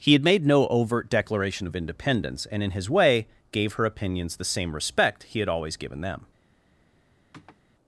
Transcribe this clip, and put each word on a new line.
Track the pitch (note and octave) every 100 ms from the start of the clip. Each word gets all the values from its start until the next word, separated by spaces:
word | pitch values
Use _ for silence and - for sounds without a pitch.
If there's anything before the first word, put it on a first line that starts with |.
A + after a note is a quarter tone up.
He | -
had | C#3+
made | D#3 G3+
no | C#3+ C#3+ -
overt | A#2+ A2+ A#2 -
declaration | A2+ G#2 G#2+ G2 - F2+
of |
independence | F2 E2 E2 C#3 A#2 C#2+ B1+ -
and, | G#2
in | G2+
his | F#2+ F#2
way, | F3+ E3 A#2+ G#2+ _ _
gave | G#2+ G#2
her | -
opinions | A2 - G2 F2+ E2+
the | -
same | F#2 - F2
respect | D2+ - - D#3 -
he | - A2+
had | F#2+
always | E2 D#2+ -
given | C#2+ C#2
them. | F#2 D#2 - _ _ _ _ _ _ _ _ _ _ - - _ _ _